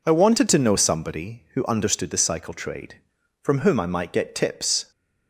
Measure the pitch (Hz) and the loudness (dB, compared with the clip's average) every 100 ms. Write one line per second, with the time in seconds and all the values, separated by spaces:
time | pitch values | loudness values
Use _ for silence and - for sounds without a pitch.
0 | - 160 202 226 240 165 120 98 - 80 | 2 4 4 4 4 4 4 2 2 0
1 | 80 85 92 117 _ - 113 110 101 - | -4 -8 -10 -14 _ -6 -2 -2 0 -2
2 | 92 95 - 82 - 85 - 71 - - | -4 -2 -2 -2 -8 -10 -10 -10 -12 -20
3 | _ _ _ _ - 139 190 127 87 87 | _ _ _ _ -2 2 2 2 0 -4
4 | 87 110 - - 147 - - - - _ | -2 -4 -4 -4 -4 -4 -4 -4 -6 _
5 | _ _ | _ _